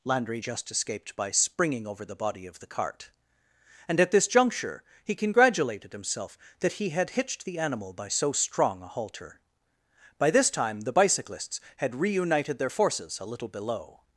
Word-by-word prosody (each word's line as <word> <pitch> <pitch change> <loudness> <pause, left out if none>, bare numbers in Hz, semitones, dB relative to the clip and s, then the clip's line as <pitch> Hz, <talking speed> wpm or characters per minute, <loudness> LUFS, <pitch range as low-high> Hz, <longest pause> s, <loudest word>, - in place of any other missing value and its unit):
Landry 120 -3 -2
just 105 - -6
escaped - - -3
by - - -4
springing 135 -11 +3
over 105 0 -9
the 100 - -12
body 100 -4 -5
of 90 - -17
the - - -18
cart; - - -7 0.8
and 170 0 0
at 180 +1 +6
this 200 -1 +6
juncture 250 - +3 0.2
he 210 - -3
congratulated 215 - +4
himself 100 -2 -6 0.2
that 180 -2 +1
he 195 +1 -4
had 180 +2 -1
hitched 260 +1 -3
the 185 -3 -8
animal 120 -12 -4
by 100 +2 -11
so 145 +8 +1
strong 95 -7 +1
a 90 - -15
halter. - - -10 0.8
"By 145 +2 +4
this 265 +6 +6
time 110 -1 -3
the - - -5
bicyclists 190 +1 +2 0.2
had 125 - -3
reunited 165 -6 0
their 130 -1 -1
forces 205 -8 0
a - - -10
little 120 +1 -8
below. 115 +2 -8
150 Hz, 175 wpm, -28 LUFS, -, 0.8 s, at